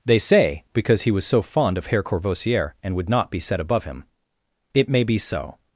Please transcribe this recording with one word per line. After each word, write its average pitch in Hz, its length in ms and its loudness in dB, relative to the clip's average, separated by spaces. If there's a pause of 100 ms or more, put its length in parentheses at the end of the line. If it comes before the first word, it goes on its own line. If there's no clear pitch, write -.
"They 117 140 4
say, 87 440 4 (100)
because 113 300 2
he 120 80 0
was 98 140 0
so 117 160 2
fond 101 360 0
of 90 100 -8
Herr 101 160 -2
Courvoisier, 95 800 -2
and 92 120 -4
would 90 140 -4
not 120 220 -2
be 90 80 -6
set 92 200 -2
above 82 240 -2
him. 67 220 -14 (680)
It 135 160 2
may 127 140 2
be 113 140 0
so. - 400 -4 (180)